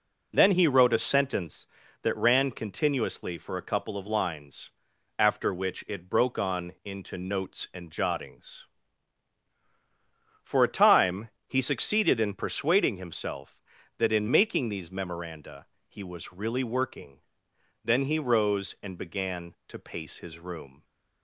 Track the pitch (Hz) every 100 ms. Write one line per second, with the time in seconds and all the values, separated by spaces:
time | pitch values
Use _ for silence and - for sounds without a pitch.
0 | _ _ _ 117 196 180 165 131 123 113
1 | - 139 135 107 85 - - _ - _
2 | 113 107 113 127 139 - 107 - 151 135
3 | 104 - 95 85 - 92 - 104 110 101
4 | 95 110 92 78 71 - - _ _ _
5 | _ - 107 - 104 90 95 - - 85
6 | 92 110 123 - 95 90 87 - 101 98
7 | - 92 92 98 95 - - 90 85 -
8 | 95 85 71 64 - - - _ _ _
9 | _ _ _ _ _ _ _ _ _ _
10 | _ _ _ _ - 135 120 - 214 175
11 | 95 92 117 _ _ 135 - 131 - 214
12 | 170 120 104 95 101 - 143 190 165 92
13 | 90 - 92 71 69 _ _ _ _ _
14 | 113 107 104 156 214 165 120 98 85 95
15 | 92 85 82 80 76 71 - _ _ 104
16 | 92 87 - 92 107 123 120 123 127 101
17 | 85 69 _ _ _ _ _ _ 110 123
18 | 135 156 131 113 104 101 92 - 101 90
19 | 92 98 95 90 87 - - 87 - 87
20 | 80 - 87 82 87 82 69 67 _ _
21 | _ _